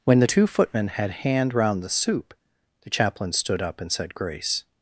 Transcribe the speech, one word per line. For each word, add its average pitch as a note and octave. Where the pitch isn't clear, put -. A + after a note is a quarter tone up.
When B2
the B2
two G3
footmen A2
had G#2
hand C3
round G#2+
the F#2+
soup, -
the -
chaplain G2
stood F#2+
up F2
and E2+
said -
grace. -